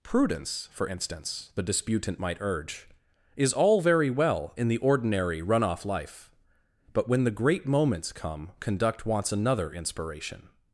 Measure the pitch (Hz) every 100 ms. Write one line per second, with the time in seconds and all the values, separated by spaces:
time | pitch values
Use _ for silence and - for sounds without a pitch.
0 | - 240 269 78 - - - - 98 90
1 | - 82 - - - - 92 98 - 110
2 | 107 85 92 85 101 82 78 - - -
3 | _ _ _ - 135 135 185 214 170 165
4 | 147 123 160 90 73 - 117 117 131 139
5 | 117 98 90 80 85 113 104 82 101 92
6 | 73 - - _ _ _ _ _ _ 110
7 | 117 127 123 104 123 170 135 139 151 87
8 | - - 87 78 82 - - 95 113 -
9 | 110 107 101 104 117 123 78 85 80 -
10 | 80 76 - - - _ _